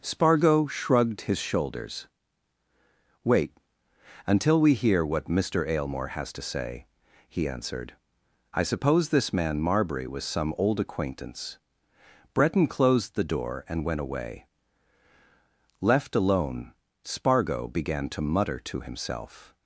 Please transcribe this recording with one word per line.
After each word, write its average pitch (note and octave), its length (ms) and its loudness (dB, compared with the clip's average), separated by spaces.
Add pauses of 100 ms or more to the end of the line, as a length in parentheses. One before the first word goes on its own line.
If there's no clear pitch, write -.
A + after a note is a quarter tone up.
Spargo D#3 640 4
shrugged A#2+ 560 2
his - 160 0
shoulders. B1 680 -4 (1160)
"Wait, G#2 320 2 (720)
until C#3 340 4
we D3+ 140 6
hear G2+ 320 2
what D2+ 240 -4
Mister F2+ 340 0
Aylmore C#2+ 460 -2
has C#2 240 -8
to C#2 80 -10
say," B1 460 -8 (420)
he D#2+ 180 -2
answered. B1 460 -8 (580)
"I - 120 0
suppose D3+ 460 0
this - 220 0
man D#2+ 300 0
Marbury D#2+ 460 0
was C#2 180 -8
some D#2 320 -2
old G#2 220 0
acquaintance." - 800 -8 (760)
Breton E3 320 4
closed C3 500 2
the G2+ 80 0
door C2+ 460 -4
and E2 160 -2
went D#2 140 0
away: C2 480 -8 (1300)
left A#2+ 340 2
alone, D#2 580 0 (320)
Spargo E2 640 0
began C#2+ 420 -4
to - 120 -6
mutter D#2 380 0
to - 220 -8
himself. - 720 -10 (120)